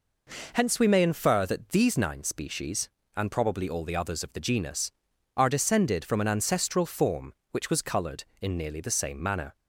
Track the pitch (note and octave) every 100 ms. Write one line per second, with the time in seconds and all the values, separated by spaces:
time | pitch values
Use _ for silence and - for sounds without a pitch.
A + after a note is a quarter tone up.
0 | _ _ _ - - - B3 - A3+ G3
1 | E3+ D3+ D#3 G#2+ F#2+ G#2 - F#3+ A#3+ -
2 | F2+ C#2 D2 - D2 - C#2 G#2 - _
3 | _ - G#2 - A2 F#2+ F#2 E2+ D#2+ E2+
4 | E2+ E2+ D2+ F#2 E2 A#2+ D2 - - _
5 | _ _ _ - C3 C#3 - A3 E3 F2
6 | - G#2+ G#2+ G#2+ - F3+ - F3+ E3+ -
7 | B2+ D2 C2 _ _ B2 - D#3+ - G#2
8 | E2 C#2+ - _ G2 F2 D#2 D#2 - -
9 | D#2 C#2 F2+ F#2+ C#2 _